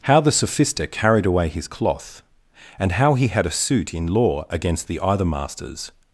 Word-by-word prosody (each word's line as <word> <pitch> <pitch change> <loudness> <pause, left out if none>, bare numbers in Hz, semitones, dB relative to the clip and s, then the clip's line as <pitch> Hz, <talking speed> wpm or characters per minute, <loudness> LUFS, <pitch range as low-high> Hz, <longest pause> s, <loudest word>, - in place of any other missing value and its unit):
How 140 +3 +7
the 150 -1 +3
Sophister 145 -1 +1
carried 110 -2 +2
away 90 -2 +2
his 80 - -7
cloth, - - -5 0.6
and 95 -1 -1
how 145 +8 +4
he 130 -1 +2
had - - 0
a - - -3
suit - - 0
in 85 -1 -5
law 110 +7 +1
against 85 -1 -3
the 85 - -5
either 95 0 0
masters. 70 -4 -7
95 Hz, 185 wpm, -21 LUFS, 85-125 Hz, 0.6 s, How